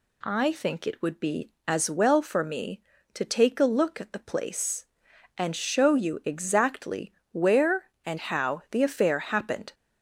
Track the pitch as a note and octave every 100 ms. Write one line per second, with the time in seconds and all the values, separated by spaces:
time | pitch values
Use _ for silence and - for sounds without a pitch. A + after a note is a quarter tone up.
0 | _ _ - G#3 C#4+ D#4+ F3+ D#3+ - -
1 | E3 E3 D#3 D#3+ - _ - D#3+ E3 D#3
2 | A3+ D4+ D4 F3+ D#3 C#3+ - G3 _ _
3 | _ - - A3 B3+ - C4+ A3+ D#4+ -
4 | - G3 - - - - - - _ _
5 | _ - _ - F3 E3 - - C#4 C#4+
6 | F3 - - D#3 F#3 G3+ B3+ C4 - F#2+
7 | - _ _ E3 F3+ A#3 D#4 F#4+ _ _
8 | - D#3+ - D#3 C3 D3+ _ A#3 C#4 -
9 | F#3 D3 - G#3+ G#3+ G#2 G#2 _ _ _